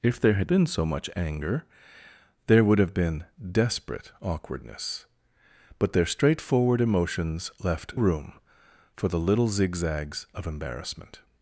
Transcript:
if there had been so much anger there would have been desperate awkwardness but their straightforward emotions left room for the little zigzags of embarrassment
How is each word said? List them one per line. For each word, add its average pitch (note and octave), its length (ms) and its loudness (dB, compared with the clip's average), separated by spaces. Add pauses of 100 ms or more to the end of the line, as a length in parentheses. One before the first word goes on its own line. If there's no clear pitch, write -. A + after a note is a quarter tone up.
if A#2+ 180 0
there A2 140 4
had G2+ 180 0
been F3+ 180 4
so - 180 -2
much D#2 320 -4
anger D#2+ 500 -4 (840)
there A2+ 160 8
would G#2 160 6
have F#2 140 2
been E2 320 -2 (260)
desperate - 600 -2 (100)
awkwardness B1+ 840 -8 (760)
but G2 140 0
their F2 140 4
straightforward B2 760 2
emotions F2 720 0 (120)
left - 360 -4
room F2 460 0 (560)
for - 120 -2
the E2+ 120 0
little G#2 260 2
zigzags E2+ 880 -2
of F2 140 -8
embarrassment D2 720 -10 (220)